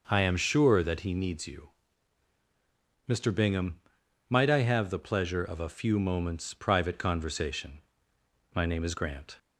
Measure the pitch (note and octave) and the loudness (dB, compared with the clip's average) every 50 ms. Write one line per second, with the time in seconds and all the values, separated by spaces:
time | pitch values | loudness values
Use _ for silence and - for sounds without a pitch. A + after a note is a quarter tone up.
0 | _ - G#2 G2+ G2 F#2 F2+ F2+ - - - D3 D3 C3+ A2 F#2 E2 E2 E2 D#2+ | _ 2 2 4 4 4 2 0 0 0 2 4 6 6 6 6 4 0 -2 -4
1 | - F#2+ F2+ F2+ F#2+ F#2 F2 D2+ - - C#2 - - - _ _ _ _ _ _ | -4 -4 -2 -2 -2 -4 -4 -6 -10 -14 -14 -16 -18 -20 _ _ _ _ _ _
2 | _ _ _ _ _ _ _ _ _ _ _ _ _ _ _ _ _ _ _ _ | _ _ _ _ _ _ _ _ _ _ _ _ _ _ _ _ _ _ _ _
3 | _ - A#2+ - - A#2+ G2 A2 G#2+ G2+ G2 F#2+ F#2 F#2 E2+ - _ _ _ _ | _ -2 -2 0 0 0 2 2 2 2 2 0 -2 -4 -6 -10 _ _ _ _
4 | _ _ _ _ _ _ B2 B2+ C3+ C#3 D3 C#3+ B2 A#2 B2 A2+ G#2 F#2 F#2+ F2 | _ _ _ _ _ _ 2 2 4 4 4 2 2 2 2 0 0 -2 -4 -6
5 | - - A2+ G2 F2+ E2 F2+ F2+ F2 F2+ F2 D#2+ E2 D#2+ - - - A2+ G#2+ G#2 | -4 -2 0 0 0 0 -2 -4 -4 -4 -6 -8 -8 -8 -8 -4 -2 0 2 2
6 | G2 F#2 F2+ F2+ F2 E2+ E2+ E2 - - - _ - - G2+ F2+ E2+ F2+ F2 - | 2 0 0 0 -2 -2 -4 -6 -8 -12 -14 _ 0 2 2 2 2 0 -4 -2
7 | - F#2+ F2 E2+ D#2 D#2+ - - E2+ C#2+ C2 - - C#2+ C#2+ - _ _ _ _ | -2 0 0 0 -2 -4 -4 -4 -4 -4 -4 -8 -10 -12 -16 -18 _ _ _ _
8 | _ _ _ _ _ _ _ _ _ _ _ F#2 E2+ E2+ E2 E2 E2 E2+ E2 - | _ _ _ _ _ _ _ _ _ _ _ -2 0 0 0 -2 -2 -4 -4 -4
9 | F2 D#2 C#2+ C#2 D2 - - - _ _ _ | -6 -6 -6 -10 -14 -18 -20 -20 _ _ _